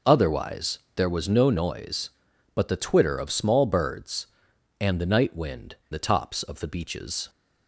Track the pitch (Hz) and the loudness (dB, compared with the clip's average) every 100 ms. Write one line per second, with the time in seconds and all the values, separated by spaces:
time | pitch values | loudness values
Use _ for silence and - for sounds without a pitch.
0 | - 143 87 73 - - - - _ - | 6 6 6 2 -4 -8 -8 -8 _ -2
1 | 90 87 87 110 135 92 85 - - - | 0 0 2 4 4 4 -2 -4 -10 -10
2 | - _ _ _ _ - - - - 185 | -10 _ _ _ _ -4 -2 -2 2 4
3 | 82 67 69 - 104 127 131 92 69 - | 4 0 -4 -2 2 2 2 0 0 -6
4 | - - - _ _ _ _ _ 101 87 | -10 -12 -12 _ _ _ _ _ -2 0
5 | 87 107 139 - 76 64 - - _ - | 2 2 2 -2 -8 -8 -16 -20 _ -8
6 | - 98 - - - - 76 87 80 - | 0 0 0 -10 -10 -8 -8 -8 -8 -10
7 | - - - _ _ _ | -10 -10 -12 _ _ _